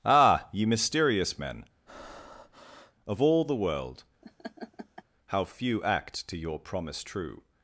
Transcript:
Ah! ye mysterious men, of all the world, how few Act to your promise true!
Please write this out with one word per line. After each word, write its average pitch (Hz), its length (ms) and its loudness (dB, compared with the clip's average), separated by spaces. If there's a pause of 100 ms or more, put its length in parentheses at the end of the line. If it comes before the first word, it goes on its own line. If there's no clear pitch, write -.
Ah! 120 460 6
ye 104 140 0
mysterious 113 720 2
men, 64 260 -10 (1400)
of 104 160 -4
all 160 220 4
the 143 140 -2
world, 69 480 -4 (1200)
how 98 180 -2
few 113 380 -4
Act - 440 -4
to 87 120 -10
your 80 200 -6
promise 82 440 -8
true! 76 420 -10 (180)